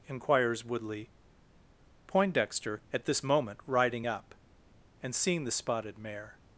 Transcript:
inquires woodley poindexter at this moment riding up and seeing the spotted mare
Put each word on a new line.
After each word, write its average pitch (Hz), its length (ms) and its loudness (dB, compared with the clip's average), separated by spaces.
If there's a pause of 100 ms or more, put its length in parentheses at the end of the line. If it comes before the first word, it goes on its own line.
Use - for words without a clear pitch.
inquires 123 580 2
woodley 110 460 -6 (960)
poindexter 131 840 2
at 127 140 -2
this - 180 2
moment 135 420 0
riding 123 400 2
up 110 300 -6 (680)
and 127 140 -6
seeing 170 300 0
the 117 60 -2
spotted 110 460 -4
mare 107 420 -12 (180)